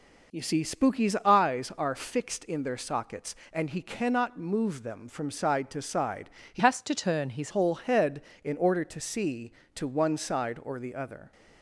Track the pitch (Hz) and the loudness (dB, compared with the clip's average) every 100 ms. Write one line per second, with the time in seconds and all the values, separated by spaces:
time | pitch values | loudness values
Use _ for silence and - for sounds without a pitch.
0 | _ - - 165 - 160 156 - 269 233 | _ -20 -12 -8 0 0 0 4 4 4
1 | 214 208 202 202 165 127 131 - 147 131 | 2 4 6 8 6 2 -4 -2 -2 -2
2 | - 254 - - - 156 135 123 - 127 | -2 -2 -2 -10 -4 -4 -2 -4 -2 -4
3 | 110 98 - - - 160 156 165 - - | -4 -10 -10 -14 -8 -4 -2 -4 -6 -2
4 | 240 247 240 240 170 214 220 139 113 101 | 0 2 0 -2 -2 0 0 -2 -8 -10
5 | 120 - 147 - 160 139 139 147 - 180 | -12 -6 -6 0 2 2 0 -8 -4 -2
6 | 131 98 - - - - 240 - - 294 | -2 -4 -10 -18 -14 2 4 4 -4 -2
7 | 190 156 139 120 147 208 175 165 - 240 | 0 0 -2 -6 -4 2 2 2 2 4
8 | 151 139 - - 147 147 180 180 156 160 | 4 0 -16 -10 -6 2 2 2 -2 -6
9 | - 226 185 120 117 - _ - 147 139 | -6 -2 -2 -2 -10 -16 _ -8 -4 2
10 | 156 151 - 147 120 117 - 131 123 135 | 2 0 -2 -2 -2 -4 -8 -8 -8 -8
11 | 135 - - - - - | -8 -10 -18 -20 -20 -20